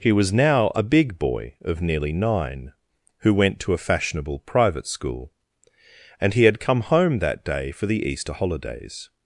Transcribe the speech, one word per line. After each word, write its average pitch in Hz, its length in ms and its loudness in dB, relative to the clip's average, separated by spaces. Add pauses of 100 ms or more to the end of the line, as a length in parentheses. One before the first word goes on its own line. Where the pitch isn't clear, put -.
He 117 100 4
was 101 220 4
now 131 400 4
a - 80 0
big 131 380 2
boy 60 340 -4 (100)
of 80 160 -4
nearly 78 320 -2
nine, 78 640 -4 (460)
who 107 160 4
went 98 240 2
to - 140 -2
a 85 40 0
fashionable 76 600 -4
private 98 480 0
school, 64 440 -8 (880)
and 98 140 0
he 117 120 6
had 110 140 6
come 127 220 0
home 160 380 2
that 76 260 -4
day 69 260 -4
for - 140 -6
the 107 180 -2
Easter 69 300 -6
holidays. 71 760 -8 (140)